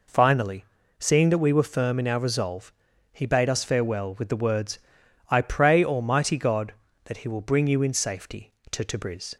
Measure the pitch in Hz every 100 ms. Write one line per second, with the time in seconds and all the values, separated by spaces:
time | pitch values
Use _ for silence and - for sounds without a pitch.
0 | _ - 123 135 101 95 _ _ _ _
1 | - 151 165 170 151 147 143 - 123 127
2 | 123 120 127 117 92 90 - _ _ _
3 | _ - 123 131 127 127 - 127 117 104
4 | 98 98 113 113 113 107 107 - _ _
5 | _ _ _ 127 - - 147 170 165 135
6 | 117 135 143 139 127 107 107 - _ _
7 | - 120 120 110 107 139 147 139 135 127
8 | 113 95 - - - _ - - 117 110
9 | 101 87 -